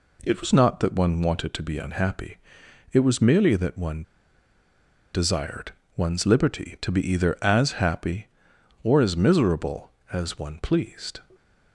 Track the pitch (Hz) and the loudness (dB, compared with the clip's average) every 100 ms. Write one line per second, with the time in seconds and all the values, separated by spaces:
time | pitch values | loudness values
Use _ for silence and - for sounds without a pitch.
0 | _ _ - - - 160 123 - 95 92 | _ _ -4 -4 2 4 4 2 -2 2
1 | 87 82 85 82 - - 80 76 69 - | 0 2 0 -2 -6 -8 -6 -6 -8 -4
2 | 95 - - - _ - - - - 131 | -4 -4 -14 -16 _ -20 -20 -20 0 2
3 | 131 120 113 170 196 98 90 - 82 78 | 2 2 4 4 4 2 -2 -4 -8 -8
4 | 80 _ _ _ _ _ _ _ _ _ | -12 _ _ _ _ _ _ _ _ _
5 | _ - 85 85 71 - - - _ - | _ -2 0 -2 -4 -12 -16 -18 _ -4
6 | 85 87 98 123 160 - - - - 92 | -2 0 4 4 4 -2 -14 -8 -2 -2
7 | 90 90 87 - 101 107 139 - 90 85 | 0 0 0 0 2 2 0 0 -2 -2
8 | 85 92 - _ _ _ _ _ 113 147 | -6 -6 -12 _ _ _ _ _ 2 4
9 | 107 85 110 185 104 80 71 71 - _ | 2 2 4 4 2 0 -4 -8 -14 _
10 | _ 90 82 - 76 78 - 165 - - | _ -6 -6 -8 -12 -10 -2 -2 -2 -12
11 | - - _ _ _ _ _ | -16 -16 _ _ _ _ _